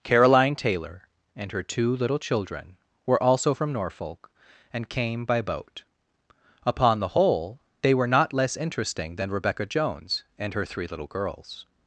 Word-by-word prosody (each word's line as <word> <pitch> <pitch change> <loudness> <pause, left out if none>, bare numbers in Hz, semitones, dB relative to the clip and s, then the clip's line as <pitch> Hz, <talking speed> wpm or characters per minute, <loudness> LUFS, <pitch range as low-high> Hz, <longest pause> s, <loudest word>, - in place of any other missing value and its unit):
Caroline 130 +3 +7
Taylor, 90 - -3 0.3
and 100 -2 -9
her 95 -3 -4
two 120 +5 0
little 130 +3 0
children, 100 -9 -5 0.3
were 125 - +3
also 130 +3 +4
from 150 +2 -2
Norfolk, 95 -10 -7 0.4
and 115 -2 -6
came 120 -1 -3
by 120 -1 +1
boat. 105 - -8 0.8
Upon 115 -4 +4
the 95 - -2
whole, 90 - +2 0.2
they 135 -1 +5
were 130 -2 +2
not 140 +4 +4
less 130 -1 +1
interesting 115 - -4
than 95 +1 -4
Rebecca 100 +1 -2
Jones 95 - -2
and 105 0 -5
her 100 -3 -2
three 85 - -7
little 80 -3 -9
girls. - - -8
115 Hz, 155 wpm, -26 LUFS, 95-130 Hz, 0.8 s, Caroline